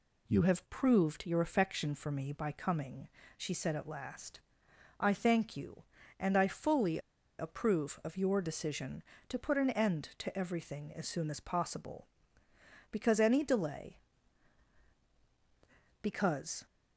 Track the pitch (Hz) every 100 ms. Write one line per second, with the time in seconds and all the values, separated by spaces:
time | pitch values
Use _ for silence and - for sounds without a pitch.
0 | _ _ _ 202 180 180 _ - 262 226
1 | 156 - 180 170 170 - - - 147 143
2 | 151 143 135 143 151 - - 165 127 139
3 | 143 - - _ - 175 175 151 147 151
4 | 135 - - - _ _ _ - - _
5 | 202 196 233 233 - - - - - -
6 | - - 196 196 190 - 302 302 185 156
7 | - _ _ - 160 - 226 175 143 -
8 | 175 190 190 196 165 - 156 143 131 151
9 | - - _ 254 - 277 262 208 214 160
10 | - - 208 196 180 175 - 143 147 160
11 | - 170 156 151 - 175 165 151 - -
12 | - _ _ _ _ _ - - _ 214
13 | 233 220 220 269 285 240 151 - - -
14 | _ _ _ _ _ _ _ _ _ _
15 | _ _ _ _ _ _ _ _ _ _
16 | 208 - 190 143 - - - _ _